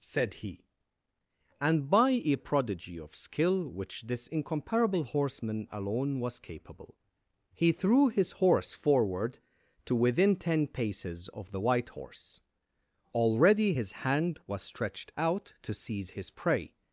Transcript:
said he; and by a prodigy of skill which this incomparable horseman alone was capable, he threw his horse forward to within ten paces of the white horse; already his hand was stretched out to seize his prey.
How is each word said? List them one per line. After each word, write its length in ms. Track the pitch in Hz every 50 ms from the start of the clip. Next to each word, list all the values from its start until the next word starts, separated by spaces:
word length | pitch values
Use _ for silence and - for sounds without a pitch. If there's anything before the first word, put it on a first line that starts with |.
| -
said 300 | - - 151 131 104 -
he; 300 | - - 101 85 - _ _ _ _ _ _ _ _ _ _ _ _ _ _ _ _ _ _ _ _
and 280 | 143 151 165 156 139 135
by 200 | 185 214 247 269
a 260 | 262 240 - 156 139
prodigy 640 | 135 - - 147 143 131 107 98 85 - 92 87 82
of 160 | 78 76 -
skill 540 | - - - - - 160 180 190 190 170 131
which 320 | 85 92 95 - - -
this 240 | 117 113 123 120 -
incomparable 760 | - 165 156 147 - 165 151 - - 226 233 240 208 196 175 147
horseman 640 | 120 - 147 143 131 - - - 110 107 110 104 -
alone 480 | - 104 98 98 107 123 135 143 139 131
was 200 | 120 123 - -
capable, 580 | - - 85 - _ - 85 - - - - _ _ _ _ _ _ _ _ _ _ _ _
he 180 | - 170 170
threw 380 | 160 - - 190 233 269 285 247
his 240 | - 208 180 - -
horse 400 | - 190 185 156 98 - - -
forward 640 | - - 147 143 131 113 98 92 92 107 127 - _ _ _ _ _ _ _ _ _ _
to 100 | - 127
within 400 | 113 120 123 120 151 190 202 196
ten 320 | 185 - 170 165 156 147
paces 600 | - - 135 120 107 98 - - 92 85 87 87 -
of 220 | - 107 98 -
the 100 | - 95
white 280 | 101 120 127 120 - -
horse; 520 | - 73 67 62 - - - - - - _ _ _ _ _ _ _ _ _ _ _ _ _ _ -
already 600 | 117 117 113 110 113 147 190 214 208 220 202
his 200 | 156 135 107 98
hand 460 | - - - 131 139 147 165 175 170 - _
was 160 | - 98 95
stretched 480 | - - - - 117 101 - - - - _
out 380 | - 160 165 180 202 _ - - _
to 120 | - - 107
seize 360 | - - - 110 98 98 90
his 200 | - 104 92 -
prey. 440 | _ - - 175 151 101 78 - _ _ _ _